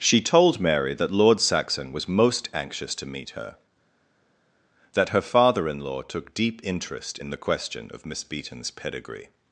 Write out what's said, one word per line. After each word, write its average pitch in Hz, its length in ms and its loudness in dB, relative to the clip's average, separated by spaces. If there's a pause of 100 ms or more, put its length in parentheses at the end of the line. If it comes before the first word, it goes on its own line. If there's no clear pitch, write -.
She 120 160 4
told 170 400 4
Mary 73 360 2
that 82 180 -2
Lord 107 260 6
Saxon 71 540 -2
was 73 160 -6
most 113 460 2
anxious 71 420 -8
to - 100 -12
meet 67 260 -12
her; 55 260 -12 (1400)
that 95 160 4
her 101 100 4
father 120 480 4
in 73 100 -4
law 67 240 -8
took - 320 -10
deep 113 300 -2
interest 90 520 -6
in 71 120 -12
the 71 80 -6
question 67 560 -4
of - 140 -16
Miss 76 180 -10
Beaton's 65 460 -10
pedigree. 64 580 -12 (240)